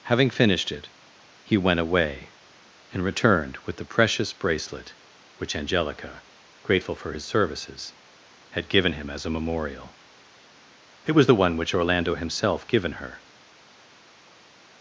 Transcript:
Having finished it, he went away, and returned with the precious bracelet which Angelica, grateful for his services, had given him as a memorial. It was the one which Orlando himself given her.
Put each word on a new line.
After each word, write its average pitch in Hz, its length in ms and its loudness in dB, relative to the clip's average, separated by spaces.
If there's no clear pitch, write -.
Having 123 280 2
finished 98 400 2
it, 73 180 -12
he 113 140 0
went 90 220 2
away, 80 520 -2
and 92 120 -4
returned 90 640 0
with - 120 -8
the 87 80 -10
precious - 480 0
bracelet 78 640 -4
which - 180 -8
Angelica, 76 680 -4
grateful 87 320 0
for - 180 -10
his 73 120 -10
services, 73 680 -4
had - 200 -6
given 90 240 4
him 73 160 -8
as 73 160 -10
a 82 40 -4
memorial. 80 680 -6
It 160 80 0
was 147 160 8
the 123 100 8
one 90 220 4
which 82 180 -2
Orlando 87 400 2
himself 82 520 -2
given 87 260 0
her. 67 300 -14